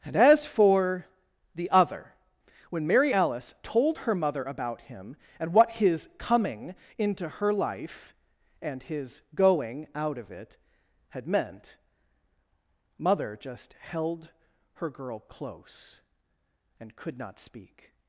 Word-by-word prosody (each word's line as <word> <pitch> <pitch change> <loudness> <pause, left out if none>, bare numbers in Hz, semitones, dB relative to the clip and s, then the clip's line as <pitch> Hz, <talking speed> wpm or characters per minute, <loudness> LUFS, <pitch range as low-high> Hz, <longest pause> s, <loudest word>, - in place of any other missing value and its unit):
And - - -11
as 295 +6 +8
for 195 -8 +4 0.5
the 175 +1 -6
Other! 185 -2 +3 0.6
When 160 -3 -4
Mary 265 - +5
Alice 125 - 0
told 295 +8 +1
her 225 - -1
mother 150 -7 -2
about 125 -3 -7
him 100 +8 -15 0.2
and 165 +1 -5
what 230 +2 +7
his 195 -8 +1
coming 200 - -1 0.2
into 200 -5 -2
her 205 +6 -1
life 205 - -5 0.5
and 135 -5 -7
his 145 0 -8
going 155 -7 +2
out 150 -2 -3
of 115 -5 -12
it - - -16 0.5
had - - -12
meant, - - -3 1.2
Mother 105 - 0
just 125 +2 -14
held 165 0 -6 0.4
her 165 - -6
girl 130 -5 -10
close - - -15 0.8
and - - -17
could - - -11
not - - -12
speak. - - -18
165 Hz, 125 wpm, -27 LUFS, 140-205 Hz, 1.2 s, as